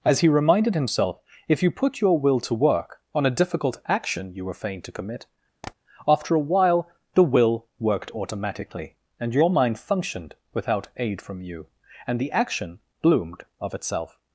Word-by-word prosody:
As 145 - +4
he 165 - +7
reminded 165 +10 +4
himself, 140 - -1 0.3
if 155 -2 +2
you 180 - +5
put 275 +5 -2
your 185 -5 +5
will 140 -3 +3
to 115 - -2
work 150 +7 +1
on 150 -2 +1
a 130 -2 +1
difficult 165 -8 0
action 95 +1 -2
you 95 0 -9
were 95 - -5
fain 95 -1 -7
to - - -12
commit, - - -9 0.8
after 150 +2 +4
a 150 -2 +2
while 175 0 +3 0.3
the 185 - +9
will 115 -6 +3
worked 110 -3 -1
automatically 100 -1 -7 0.2
and 120 0 -4
your 160 +5 +5
mind 120 -10 +2
functioned 170 - -4 0.2
without - - -2
aid 110 -6 -3
from 95 -2 -11
you, 85 -3 -11 0.4
and 120 0 -2
the 135 +3 -3
action 90 - -1 0.2
bloomed 90 - +2 0.2
of - - -5
itself. - - -5
135 Hz, 170 wpm, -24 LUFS, 105-170 Hz, 0.8 s, the